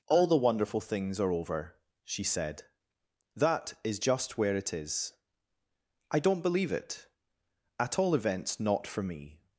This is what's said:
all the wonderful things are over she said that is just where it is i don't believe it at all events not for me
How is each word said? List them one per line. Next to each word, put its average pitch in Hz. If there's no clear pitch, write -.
all 175
the 165
wonderful 110
things 95
are 95
over 82
she -
said 78
that 151
is 107
just -
where 101
it 98
is 76
i 156
don't 180
believe 180
it -
at 123
all 185
events 101
not 104
for 101
me 78